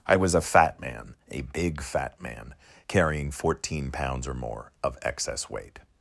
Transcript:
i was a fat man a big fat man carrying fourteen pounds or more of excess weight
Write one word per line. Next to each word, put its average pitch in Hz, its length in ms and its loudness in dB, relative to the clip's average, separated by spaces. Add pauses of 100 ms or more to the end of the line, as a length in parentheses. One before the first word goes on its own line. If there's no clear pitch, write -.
i 95 100 6
was 92 200 4
a 82 60 6
fat - 400 6
man 57 340 -10 (160)
a 67 120 -6
big 78 400 -2
fat - 380 -4
man 58 340 -12 (320)
carrying 76 440 2
fourteen 76 600 -2
pounds 65 360 -4
or 65 80 -6
more 58 360 -10 (120)
of 67 200 -2
excess - 460 -6
weight 50 300 -10 (220)